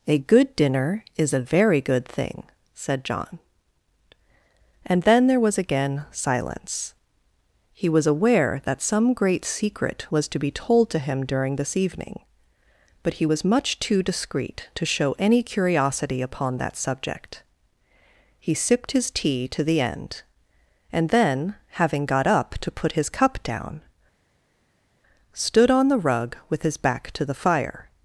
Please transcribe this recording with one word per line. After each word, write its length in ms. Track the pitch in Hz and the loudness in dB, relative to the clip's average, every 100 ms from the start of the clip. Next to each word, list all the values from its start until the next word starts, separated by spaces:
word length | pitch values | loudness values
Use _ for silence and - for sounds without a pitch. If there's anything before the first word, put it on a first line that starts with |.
| - | 0
"A 100 | 151 | 0
good 380 | 139 233 - | 6 6 6
dinner 480 | - 147 131 135 208 - | 2 2 2 0 -4 -8
is 160 | - 151 | -4 0
a 160 | 135 123 | 0 0
very 320 | 170 220 151 | 2 4 2
good 280 | 131 127 - | 2 -2 -2
thing," 380 | - - - - _ _ | -6 -6 -8 -16 _ _
said 300 | - - 135 | -12 -6 -6
John. 360 | - 95 - 170 _ _ _ _ _ _ _ _ _ _ _ _ _ _ | -4 -6 -8 -14 _ _ _ _ _ _ _ _ _ _ _ _ _ _
And 200 | - 180 | 0 2
then 240 | 190 233 254 | 6 6 6
there 120 | 262 | 4
was 200 | 214 202 | 2 0
again 460 | 180 139 139 143 147 | -2 0 0 -4 -8
silence. 840 | - - 123 65 - - - - _ _ _ _ _ _ _ _ | -6 -2 -2 -2 -10 -10 -10 -10 _ _ _ _ _ _ _ _
He 160 | _ 175 | _ 2
was 200 | 156 151 | 2 4
aware 540 | 147 220 226 127 123 | 2 4 4 2 -2
that 160 | - 135 | -4 -4
some 320 | - 214 240 | -2 2 2
great 320 | 247 196 180 | 2 0 0
secret 640 | - - 208 - - - - | -4 -4 -4 -2 -6 -6 -2
was 200 | 156 147 | -2 0
to 100 | - | -4
be 140 | 147 | -4
told 360 | - - 233 226 | -6 2 4 4
to 100 | 160 | 0
him 240 | 135 135 | -2 -4
during 320 | 131 135 135 139 | -2 -2 -2 -2
this 200 | 143 190 | -2 -2
evening, 440 | 185 - - - _ _ _ _ _ _ _ _ | -2 -4 -14 -14 _ _ _ _ _ _ _ _
but 120 | 175 | -6
he 120 | - | -2
was 200 | 156 151 | 0 2
much 340 | 180 247 - - | 2 2 0 -6
too 240 | - 196 | 0 0
discreet 680 | 185 175 - 143 120 - - | 0 -4 -6 -6 -6 -10 -14
to 100 | - | -6
show 300 | 160 - 143 - | -4 0 -2 0
any 240 | 196 240 | 2 2
curiosity 800 | 240 - 180 165 135 - 147 127 | 2 -2 2 2 0 -2 -4 -4
upon 380 | 127 - 131 127 | -6 -4 -4 -4
that 180 | 123 - | -6 -6
subject. 680 | - 131 - - - - _ _ _ _ _ _ _ _ _ _ | -6 -4 -6 -10 -14 -20 _ _ _ _ _ _ _ _ _ _
He 140 | - | -4
sipped 400 | 151 - 247 - | -2 2 0 2
his 180 | 262 - | -2 -2
tea 380 | - 156 127 127 | -2 -2 -2 -4
to 160 | - | -4
the 160 | 151 160 | 0 0
end, 420 | 120 80 - - - _ _ _ _ _ _ | 0 -4 -12 -14 -18 _ _ _ _ _ _
and 160 | 170 165 | -2 2
then, 480 | 233 185 131 175 - _ | 2 2 0 -4 -8 _
having 340 | - 160 143 | -2 0 0
got 220 | 143 135 143 | 0 0 2
up 320 | 190 - - | 0 0 -8
to 120 | - | -8
put 220 | - 160 | -4 -2
his 160 | - 147 | -2 -4
cup 340 | - 262 - | 0 0 0
down, 380 | - 110 - 156 _ _ _ _ _ _ _ _ _ _ _ _ _ _ _ | -8 -8 -8 -14 _ _ _ _ _ _ _ _ _ _ _ _ _ _ _
stood 380 | - - 220 247 | -8 2 4 6
on 180 | 262 269 | 6 4
the 100 | 262 | 2
rug 380 | 156 117 120 - _ | 2 0 -2 -10 _
with 140 | 156 | -2
his 140 | 160 - | -2 0
back 360 | 135 120 - | -2 -2 -8
to 120 | - | -6
the 100 | 139 | -6
fire. 560 | 139 185 160 113 - - _ | -2 0 0 -2 -10 -20 _